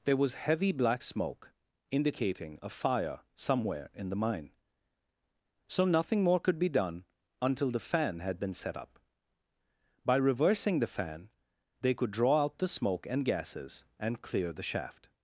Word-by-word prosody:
There 140 -1 +4
was 135 -2 +2
heavy 160 +8 +2
black 125 -5 +1
smoke, - - -3 0.4
indicating 100 - -1
a - - -8
fire - - -1 0.2
somewhere 75 -2 -1
in 100 -2 -7
the 95 - -3
mine; 100 -10 -2 1.2
so 185 - +3
nothing 185 +4 +3
more 180 0 +5
could 175 -2 +1
be 180 +2 +2
done 90 - 0 0.4
until 135 +1 +2
the 120 -1 -3
fan 155 - 0
had 95 0 -4
been 95 -2 -3
set - - -3
up. - - -14 1.1
By 125 - +5
reversing 155 - +4
the 115 - -1
fan, 85 -1 -6 0.5
they 130 0 +4
could 120 -4 -2
draw 125 +8 +4
out 145 - -2
the 185 - +1
smoke 95 - +1
and 130 +2 -1
gases 70 - -3
and 115 +2 -3
clear 85 -3 -2
the - - -4
shaft. - - -6
125 Hz, 160 wpm, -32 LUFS, 95-155 Hz, 1.2 s, more